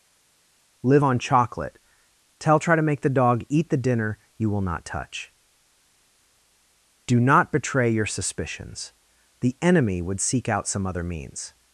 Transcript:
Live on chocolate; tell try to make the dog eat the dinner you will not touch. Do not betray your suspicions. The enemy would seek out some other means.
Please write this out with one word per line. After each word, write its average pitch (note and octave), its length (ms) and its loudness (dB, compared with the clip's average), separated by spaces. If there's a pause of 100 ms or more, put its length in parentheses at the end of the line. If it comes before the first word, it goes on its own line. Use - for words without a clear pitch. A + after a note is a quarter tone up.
(840)
Live C#3 220 6
on B2+ 160 2
chocolate; A2+ 600 -2 (600)
tell D#3 200 4
try E3+ 160 2
to D#3+ 80 2
make D3+ 180 0
the D3 80 0
dog B2 400 2
eat D#3 220 0
the D#3 60 2
dinner A#2 420 -2 (180)
you A2 120 0
will G2+ 120 0
not F2 240 -4
touch. - 480 -12 (1700)
Do A#2+ 120 2
not C#3 320 4
betray B2 380 0
your A2 160 2
suspicions. - 880 -8 (480)
The B2+ 200 -2
enemy C3+ 400 2
would F#2+ 200 -6
seek - 280 -2
out G2+ 180 -2
some G2 180 -4
other F2+ 180 -6
means. E2 520 -10 (180)